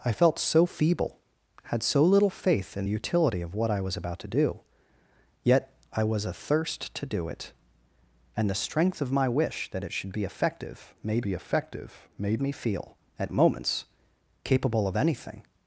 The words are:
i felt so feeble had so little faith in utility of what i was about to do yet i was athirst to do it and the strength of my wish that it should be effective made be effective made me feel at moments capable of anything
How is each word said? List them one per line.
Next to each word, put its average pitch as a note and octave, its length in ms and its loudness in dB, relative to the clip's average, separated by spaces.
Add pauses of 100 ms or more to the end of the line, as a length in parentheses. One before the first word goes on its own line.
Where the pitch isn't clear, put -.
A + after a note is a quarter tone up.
i A#2+ 100 0
felt E3 260 4
so - 260 4
feeble - 540 0 (460)
had A#2 180 -2
so - 200 2
little G3 280 6
faith A#2 480 0
in G2 100 0
utility G#2+ 540 0
of E2+ 120 -6
what A2 160 0
i G2 120 2
was F#2+ 120 -2
about F2+ 260 -4
to - 80 -12
do C3 320 0 (840)
yet B2+ 260 4 (240)
i A2+ 100 0
was G#2+ 220 0
athirst - 720 -4
to - 100 -6
do F2+ 240 -4
it - 240 -10 (800)
and A2 140 2
the F#2+ 60 0
strength - 480 0
of B2+ 100 0
my C3+ 160 2
wish - 420 -2
that F#2+ 140 -4
it F2 80 -8
should G2 200 -6
be G#2 120 -2
effective - 800 -6
made A2 240 0
be G2+ 120 -2
effective - 840 -6
made G#2+ 260 0
me C#3 100 -2
feel - 460 -6 (200)
at G2 140 -4
moments - 540 0 (580)
capable A2+ 420 0
of F#2+ 120 0
anything - 460 -2 (220)